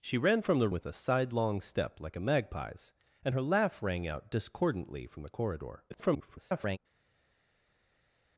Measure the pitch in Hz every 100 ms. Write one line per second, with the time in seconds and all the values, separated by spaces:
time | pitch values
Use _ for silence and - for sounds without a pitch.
0 | - 123 156 226 202 147 110 87 - -
1 | - 127 127 117 113 101 - - 71 -
2 | 78 87 104 147 107 82 58 - - _
3 | _ _ 139 131 135 196 202 - 101 87
4 | 85 76 - 113 - - 175 98 - 71
5 | 60 - 73 - 113 80 65 - _ -
6 | - - - - - 180 104 95 _ _
7 | _ _ _ _ _ _ _ _ _ _
8 | _ _ _